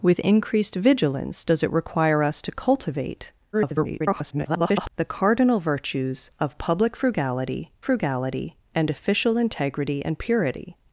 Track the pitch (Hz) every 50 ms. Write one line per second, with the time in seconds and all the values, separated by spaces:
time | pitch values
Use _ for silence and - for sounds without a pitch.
0 | - 180 175 - - - 208 220 214 - - 214 208 - - 185 190 262 285 254
1 | - 143 135 139 - 65 - - - - 165 151 - - - 165 - - - 165
2 | 160 156 151 151 151 147 151 - - - - - - - 277 262 - 175 131 147
3 | 127 - - _ - - _ _ _ _ - 214 208 - - 156 147 - - -
4 | 156 196 196 - 151 - - 147 147 - 160 170 165 175 202 185 - - _ -
5 | 165 _ - - 185 202 233 240 254 247 240 202 160 165 143 135 - - - 139
6 | 131 131 131 - - - _ _ 160 139 - _ - - 170 175 220 233 - -
7 | - 254 214 165 139 131 123 127 131 127 127 127 160 _ _ _ - - 262 220
8 | 175 143 135 123 131 131 139 131 - 160 _ _ _ _ _ 165 160 156 151 -
9 | - - 208 - - 233 226 233 240 226 - - 143 143 - - 143 131 143 143
10 | - - 160 _ - - 233 233 175 131 - - - - - _ _ _